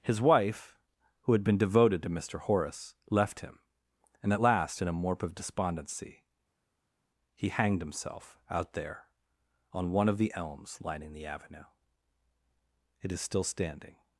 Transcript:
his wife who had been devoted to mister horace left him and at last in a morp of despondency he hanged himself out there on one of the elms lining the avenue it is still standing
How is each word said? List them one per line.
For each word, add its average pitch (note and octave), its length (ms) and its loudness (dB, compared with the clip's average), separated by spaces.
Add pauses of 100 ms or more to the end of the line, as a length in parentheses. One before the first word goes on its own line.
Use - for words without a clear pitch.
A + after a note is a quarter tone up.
his A2 200 0
wife B2 560 2 (440)
who A#2+ 120 4
had G#2 100 4
been G#2 160 4
devoted G2+ 420 6
to - 80 -6
mister E2 300 -6
horace E2+ 560 -2 (160)
left G#2 300 2
him - 180 -16 (640)
and G2+ 100 2
at G#2 80 2
last A2 420 2
in F2+ 60 0
a E2+ 60 -2
morp F2+ 280 -2
of F2 140 -6
despondency - 880 -6 (1120)
he F#2+ 140 -2
hanged G2+ 320 0
himself - 580 -12 (100)
out F2+ 240 -4
there D#2 320 -8 (680)
on F2+ 180 -4
one G2+ 160 4
of G#2 100 2
the G#2+ 160 0
elms D#2+ 480 -10
lining D#2 320 -8
the D2+ 120 -12
avenue D2+ 400 -12 (1300)
it F#2 120 -6
is F2+ 100 -6
still F#2+ 220 -2
standing - 540 -6 (220)